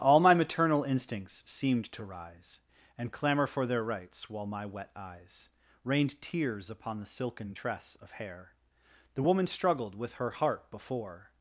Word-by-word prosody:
All 140 +3 +10
my 180 +2 +11
maternal 165 -3 +4
instincts 120 -8 -3
seemed 125 -6 0
to 115 - -10
rise, 85 -3 -13 0.4
And 120 -1 -6
clamor 145 -1 +3
for 135 -1 -1
their 120 -2 +1
rights, 110 -3 -6
while 105 -1 -7
my 105 0 -6
wet 100 -1 -10
eyes, 90 -3 -12 0.3
Rained 140 +2 +2
tears 125 - -3
upon 110 0 -7
the 105 - -10
silken 115 -2 -5
tress - - -5
of - - -20
hair. - - -12 0.6
The 135 - -1
woman 180 +4 +5
struggled 135 - +1
with 120 +3 -7
her 120 -1 -3
heart 150 -1 -1
before! 105 - -8
120 Hz, 165 wpm, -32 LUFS, 100-145 Hz, 0.6 s, my